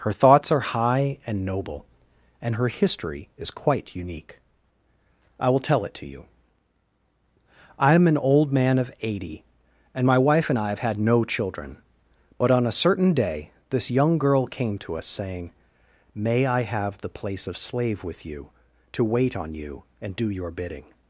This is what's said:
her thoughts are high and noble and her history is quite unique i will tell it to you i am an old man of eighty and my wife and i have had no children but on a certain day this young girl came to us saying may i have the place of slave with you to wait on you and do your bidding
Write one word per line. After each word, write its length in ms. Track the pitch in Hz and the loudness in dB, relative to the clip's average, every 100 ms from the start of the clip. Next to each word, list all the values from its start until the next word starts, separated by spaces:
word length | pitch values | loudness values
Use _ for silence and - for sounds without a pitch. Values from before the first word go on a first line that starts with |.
her 120 | - | -4
thoughts 380 | - 131 143 - | 4 8 8 6
are 200 | 147 - | 0 0
high 480 | 117 117 131 139 139 - | 0 2 2 0 -4 -6
and 180 | 104 | -4
noble 400 | 95 95 87 73 - _ _ _ _ _ | -4 -4 -6 -10 -14 _ _ _ _ _
and 140 | 120 | -6
her 140 | 113 123 | -2 -2
history 600 | - 202 - 82 71 - - | 0 0 0 -4 -10 -14 -8
is 140 | - | -8
quite 440 | - - 127 - | 0 0 0 -2
unique 440 | 92 87 78 - - _ _ _ _ _ _ _ _ _ - | -10 -8 -10 -14 -20 _ _ _ _ _ _ _ _ _ -2
i 100 | 127 | 0
will 100 | 131 | 0
tell 260 | 131 139 | 0 -2
it 80 | 98 | -2
to 120 | - 71 | -12 -14
you 180 | 67 - _ _ _ _ _ _ _ _ _ _ _ _ _ - - | -16 -20 _ _ _ _ _ _ _ _ _ _ _ _ _ -20 0
i 160 | 135 | 4
am 140 | 170 175 | 6 6
an 100 | 151 | 4
old 340 | 135 143 151 | 4 4 4
man 280 | 135 131 131 | 2 4 2
of 100 | 127 - | 0 -6
eighty 420 | 113 101 87 78 _ _ _ _ _ | -6 -6 -8 -12 _ _ _ _ _
and 140 | 131 127 | 0 2
my 100 | 127 | 4
wife 320 | 135 156 160 | 4 2 2
and 80 | 123 | -2
i 120 | 104 | -2
have 100 | 104 | -4
had 180 | 117 101 | -4 0
no 260 | 107 120 | 2 4
children 540 | 113 - 98 85 71 67 _ _ _ _ _ _ | 2 -2 -4 -6 -14 -16 _ _ _ _ _ _
but 100 | 123 | 2
on 160 | 127 | 2
a 120 | 120 - | 2 2
certain 360 | 170 190 185 | 2 2 2
day 380 | 147 95 76 73 _ _ | 2 -2 -4 -12 _ _
this 220 | 127 - | -4 0
young 260 | 123 151 165 | 2 2 2
girl 300 | 139 139 123 | 2 0 0
came 320 | - 120 101 | -4 -4 -4
to 180 | - 82 | -6 -8
us 100 | - | -6
saying 460 | - 95 90 87 _ _ _ _ _ _ 104 | -6 -6 -8 -12 _ _ _ _ _ _ -4
may 300 | 107 120 135 | 0 0 0
i 160 | 123 | 0
have 400 | 113 110 101 101 | -2 -4 -4 -6
the 140 | 107 - | -12 -8
place 300 | 104 98 - | -8 -6 -4
of 120 | - | -2
slave 440 | - 123 120 104 | -2 -2 -2 -4
with 240 | 87 78 80 | -6 -10 -12
you 260 | 73 - _ _ _ _ | -12 -14 _ _ _ _
to 120 | - | -2
wait 320 | 113 120 127 | 0 2 0
on 200 | 98 80 | -2 -8
you 300 | 78 73 69 _ _ | -8 -10 -12 _ _
and 120 | - | -10
do 140 | 92 110 | -4 -4
your 220 | 92 87 | -2 -6
bidding 340 | 82 87 76 - _ | -8 -10 -10 -16 _